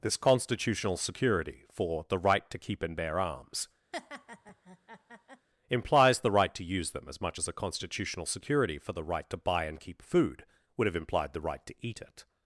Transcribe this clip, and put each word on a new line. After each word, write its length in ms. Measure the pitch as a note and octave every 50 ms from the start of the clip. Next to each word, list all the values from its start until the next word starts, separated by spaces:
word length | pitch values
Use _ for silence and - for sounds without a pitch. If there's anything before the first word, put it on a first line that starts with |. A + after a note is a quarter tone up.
This 160 | - G#2+ -
constitutional 800 | - - C#3 C3 B2 - - B2 G#2+ - A#2+ G#2 - - G2+ F2+
security 640 | - - - F2+ - C3 B2 G#2 E2+ D#2 D2 C#2 - - _
for 380 | - - G2 E2+ E2 D#2 D#2 _
"the 80 | G2
right 320 | F#2 E2+ G2 G2 G2 - _
to 80 | -
keep 240 | E2+ - - G2+ -
and 140 | E2 E2 E2
bear 240 | D#2+ E2 D#2+ D#2 F#2
arms," 480 | F#2+ E2+ C#2+ B1+ - - - - - _ _ _ _ _ - D#4+ - _ C#4+ C4 _ - A#3 _ _ G#3 F#3+ _ _ F3+ F#3 _ _ - A3+ - _ _ A#3 A3 _ _ C4+ _ _ _ _ _ _ _
implies 520 | - B2 A2 - D#3 C#3+ C3 C3 B2 -
the 100 | - A2+
right 220 | G2+ G2+ F#2+ F2 -
to 100 | - F2+
use 280 | E2+ F#2+ F#2 D#2+ -
them 140 | - C2 C2+
as 140 | C#2 C#2 -
much 180 | F#2 F2 -
as 120 | - - -
a 40 | -
constitutional 720 | - G#2+ F#2 - - - E2+ - - G2+ - - F2+ E2
security 540 | - - G2 - - C#3+ D3 B2 F2 D#2 C#2+
for 140 | - - G2+
the 100 | F2 D#2+
right 260 | D#2+ E2+ D#2+ D#2 _
to 80 | -
buy 280 | F2 _ F#2 F2 E2+ D#2+
and 140 | D#2 D#2 D2+
keep 220 | - - - -
food 440 | - - - F3+ D3 E2 B1 - - _ _ _ _ _ _
would 100 | - A#2
have 80 | G#2 E2
implied 380 | E2+ D2+ - - F2 D2+ C#2+ -
the 80 | E2
right 240 | D#2 E2 C#2+ C#2 _
to 100 | - - _
eat 180 | - A#2+ G#2+ -
it. 260 | - - _ - - _ _ _ _